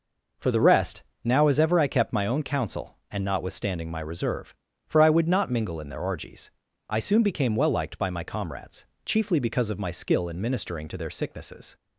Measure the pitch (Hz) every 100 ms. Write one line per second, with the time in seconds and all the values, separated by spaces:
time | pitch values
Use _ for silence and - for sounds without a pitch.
0 | _ _ _ _ 131 110 143 143 92 -
1 | - _ 117 131 151 135 156 175 143 131
2 | 113 110 101 131 - 143 107 80 58 _
3 | _ 101 98 95 87 - 101 87 82 82
4 | 78 85 135 78 - _ _ _ _ 156
5 | 160 160 165 185 143 123 101 82 73 71
6 | 92 87 - - - _ _ _ - 110
7 | - 214 202 - 127 107 151 98 78 -
8 | 95 90 82 107 92 62 - - - _
9 | - 220 214 160 120 - 107 95 92 -
10 | - 143 87 85 117 131 - 82 78 87
11 | 80 - 147 - - - - - _